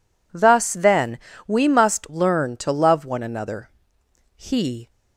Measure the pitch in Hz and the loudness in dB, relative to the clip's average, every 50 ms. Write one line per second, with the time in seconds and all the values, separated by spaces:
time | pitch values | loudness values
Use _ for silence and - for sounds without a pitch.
0 | _ _ _ _ _ _ - 170 202 226 240 233 - - - 180 175 202 196 165 | _ _ _ _ _ _ -4 2 4 4 4 4 2 -4 -6 2 2 4 4 4
1 | 127 117 117 - _ - - - - - 208 233 277 294 285 247 220 214 - - | 0 -2 -6 -12 _ -20 -20 -20 -8 -4 -2 0 2 2 4 4 2 2 0 -6
2 | - - 151 165 180 185 180 165 143 123 120 - - 151 143 143 160 160 165 151 | -10 -12 -4 0 0 0 2 0 -2 -4 -6 -6 -6 -6 -2 2 2 2 2 2
3 | 143 131 127 120 117 113 117 113 107 101 110 104 - _ _ _ _ _ _ _ | -2 -8 -8 -8 -8 -8 -8 -8 -8 -8 -10 -12 -12 _ _ _ _ _ _ _
4 | _ _ _ _ _ _ _ _ - - 269 247 185 131 120 117 120 _ _ _ | _ _ _ _ _ _ _ _ -10 -6 -4 -4 -4 -4 -8 -10 -16 _ _ _
5 | _ _ _ | _ _ _